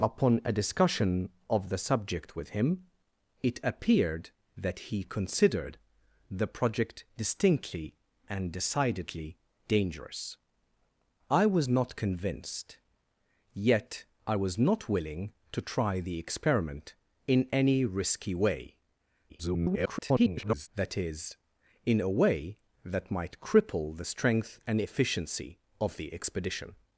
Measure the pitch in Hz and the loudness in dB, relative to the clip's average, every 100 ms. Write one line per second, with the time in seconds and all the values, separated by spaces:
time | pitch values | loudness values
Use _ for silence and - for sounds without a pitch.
0 | 120 - 127 117 - 104 - - 185 - | 0 4 4 4 2 0 -2 2 2 4
1 | 98 90 92 _ - 110 95 92 - 127 | 2 2 -2 _ -2 -2 0 -6 0 -2
2 | 101 87 - - - 104 131 185 - _ | 0 -6 -6 -10 -6 0 0 0 -6 _
3 | _ _ _ _ 127 - 131 - - 220 | _ _ _ _ -2 0 -4 -2 2 4
4 | 87 82 - _ _ - 95 - - 101 | 4 -2 -10 _ _ -4 -4 -4 -6 -6
5 | - - 92 - 202 104 69 - _ _ | -4 -4 -4 4 4 4 -6 -12 _ _
6 | _ _ _ 95 107 - 120 110 113 - | _ _ _ -4 -4 0 -2 0 -4 -4
7 | - - 107 - 196 151 - 85 76 _ | -18 -8 -6 2 4 2 0 -8 -8 _
8 | _ _ _ 98 92 90 - 143 131 92 | _ _ _ -4 -4 -4 -4 0 0 0
9 | 82 82 80 - _ _ - 107 95 78 | -6 -8 -10 -12 _ _ 0 2 2 -4
10 | - - - - _ _ _ _ _ _ | -12 -12 -12 -14 _ _ _ _ _ _
11 | _ _ _ 147 214 185 131 123 127 - | _ _ _ 4 6 4 4 2 2 -2
12 | 104 90 98 73 - - - - _ _ | -2 0 -2 -4 -8 -12 -14 -20 _ _
13 | _ _ _ _ _ 98 107 110 - - | _ _ _ _ _ 0 4 4 2 -16
14 | - _ - 104 95 90 143 214 - 98 | -18 _ -2 0 0 2 2 2 0 -2
15 | 78 78 101 _ _ - - - 110 95 | -2 -8 -8 _ _ -8 -4 -2 0 0
16 | 90 85 - - 156 123 78 71 - _ | -2 -6 -6 -2 2 2 0 -8 -14 _
17 | _ _ - 127 127 135 135 135 123 92 | _ _ 2 2 4 2 4 4 2 0
18 | 95 - 101 87 104 71 64 _ _ _ | -2 -2 -4 2 2 2 -8 _ _ _
19 | _ _ _ - 82 87 85 - - - | _ _ _ -8 -2 2 2 2 -2 -4
20 | - 131 104 82 104 78 - - 92 - | 0 2 2 0 -4 -4 -4 -6 -4 -4
21 | 85 78 - - _ _ _ _ - 110 | -4 -6 -12 -16 _ _ _ _ 0 2
22 | 95 101 196 82 82 107 _ _ 95 92 | 2 2 2 2 -4 -12 _ _ -6 -6
23 | - 95 85 - - 220 214 90 78 80 | -4 -4 -4 -10 4 4 4 -4 -4 -6
24 | 85 - 127 113 110 - - 110 101 - | -10 0 2 2 -2 -10 -2 -2 0 0
25 | 127 - 80 - 65 - _ _ 104 - | 0 0 -4 -8 -10 -14 _ _ -6 -4
26 | 76 80 - 98 90 - - - _ | -10 -8 -6 -4 -4 -6 -10 -16 _